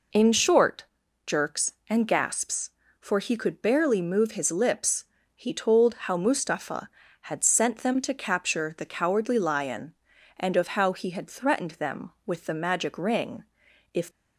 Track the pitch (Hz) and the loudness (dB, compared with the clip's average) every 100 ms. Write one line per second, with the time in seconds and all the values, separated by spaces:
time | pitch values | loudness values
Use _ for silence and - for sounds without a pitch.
0 | _ 208 220 226 - 320 170 - - _ | _ 4 6 4 6 6 6 0 -20 _
1 | _ _ - 156 147 - - _ _ 220 | _ _ -4 -2 -2 -2 -6 _ _ 0
2 | 220 165 135 - - - - _ _ _ | 2 2 0 -4 -6 -6 -8 _ _ _
3 | - 202 - 226 196 156 202 277 320 208 | -2 -2 0 -2 -2 -2 0 2 2 0
4 | 170 196 220 208 - 165 240 - - - | 0 0 0 0 -4 0 0 0 -4 -4
5 | - _ _ _ - - - 226 233 226 | -8 _ _ _ -8 -4 4 6 4 2
6 | - 175 190 277 - 180 - - - _ | -4 0 0 0 -2 -6 -6 -10 -10 _
7 | - _ - - - - 233 226 254 262 | -20 _ -12 -2 2 4 2 0 -2 -2
8 | 262 269 - 180 - 170 156 - 160 - | -2 -6 -2 -2 0 -4 -4 -8 -12 -2
9 | 175 208 226 240 165 143 139 110 135 _ | 0 2 2 2 2 0 -2 -6 -10 _
10 | _ _ - - 190 180 175 214 190 185 | _ _ -20 -6 0 0 0 0 0 0
11 | 190 175 - - 269 - 175 - 147 - | -8 -8 -12 -2 0 0 -2 -6 -6 -6
12 | - _ - 170 - 160 175 180 156 - | -12 _ -8 -6 -4 -4 -2 -2 -4 -4
13 | 180 220 165 - - _ _ _ _ - | -2 -2 -4 -10 -18 _ _ _ _ -6
14 | - _ _ | -6 _ _